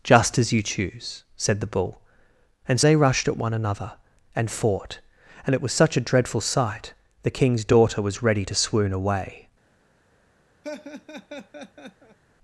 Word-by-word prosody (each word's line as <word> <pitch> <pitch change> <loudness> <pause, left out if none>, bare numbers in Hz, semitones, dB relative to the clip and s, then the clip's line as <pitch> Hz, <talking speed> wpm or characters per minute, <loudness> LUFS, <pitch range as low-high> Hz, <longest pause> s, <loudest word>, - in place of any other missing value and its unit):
"Just 120 0 +6
as 120 -1 +2
you 115 -3 +2
choose", 110 +2 -6
said - - 0
the - - -6
Bull; - - -4 0.7
and 130 -2 +2
they 150 +1 +7
rushed 135 -5 +3
at - - -3
one 115 -3 -3
another, 105 -2 -5 0.4
and 115 -2 -2
fought, - - -3 0.5
and 135 - +1
it 130 - -3
was 125 - -4
such 160 -1 +4
a 140 - +2
dreadful 125 -1 0
sight, - - -2 0.3
the - - -1
King's 120 -5 +1
daughter 115 0 +4
was 100 -1 -5
ready 110 -4 +1
to 105 - -8
swoon 105 0 +1
away. 95 0 -5
115 Hz, 145 wpm, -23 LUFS, 105-125 Hz, 0.7 s, they